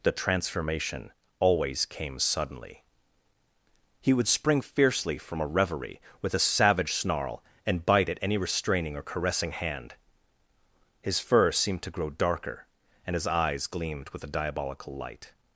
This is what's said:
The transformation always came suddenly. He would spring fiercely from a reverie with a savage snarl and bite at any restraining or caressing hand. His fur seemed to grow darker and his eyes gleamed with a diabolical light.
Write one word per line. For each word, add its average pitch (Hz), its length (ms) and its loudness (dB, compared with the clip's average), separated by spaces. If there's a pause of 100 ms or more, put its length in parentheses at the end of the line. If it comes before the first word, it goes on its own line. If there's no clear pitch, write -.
The - 80 4
transformation 80 1000 -2 (280)
always 78 460 2
came 69 340 -10
suddenly. 62 640 -4 (1160)
He 135 140 4
would 120 140 4
spring 147 340 2
fiercely 123 560 2
from - 220 -8
a 78 80 0
reverie 76 540 0 (200)
with 95 120 0
a 90 60 0
savage 95 540 4
snarl 69 500 -2 (220)
and 90 200 0
bite 98 240 6
at 82 120 -6
any 104 160 0
restraining 87 580 0
or 71 80 -8
caressing 87 480 -2
hand. 73 420 -6 (1080)
His - 180 -2
fur 101 320 4
seemed 92 320 -2
to 90 80 -8
grow 80 180 -4
darker 82 560 -4 (400)
and 87 100 -2
his 82 120 -2
eyes 80 400 0
gleamed 80 420 -6
with - 140 -10
a 76 40 -12
diabolical 71 680 -6
light. 64 380 -12 (220)